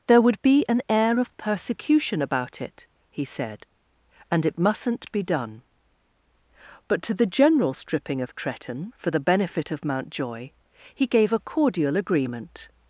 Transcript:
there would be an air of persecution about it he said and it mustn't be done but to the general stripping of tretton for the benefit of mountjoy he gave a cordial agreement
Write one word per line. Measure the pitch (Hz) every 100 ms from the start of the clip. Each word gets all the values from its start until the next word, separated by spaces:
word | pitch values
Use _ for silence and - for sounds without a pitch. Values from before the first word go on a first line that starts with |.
| -
there | 240
would | 233 220
be | 262 277 -
an | 233 -
air | 220 226 233
of | 247 -
persecution | 214 208 - - - 302 - 170
about | 139 131 123 -
it | 131 - - _ _
he | -
said | 139 - 117 107 - _ _ _ _ _ -
and | 170 156
it | -
mustn't | 180 214 247 240 -
be | 208
done | 185 156 113 110 _ _ _ _ _ _ _ _ _ _ - - _
but | 175
to | -
the | 202 220
general | - 294 311 160
stripping | 131 - 156 - 135
of | 123 -
tretton | 139 120 - 123 196 _
for | 175
the | 151
benefit | 143 190 185 - -
of | 156
mountjoy | 151 131 - - 127 113 127 _ _ _ -
he | _ 269
gave | 226 214
a | 226
cordial | - - 285 180 143 170
agreement | 190 170 127 120 110 - - _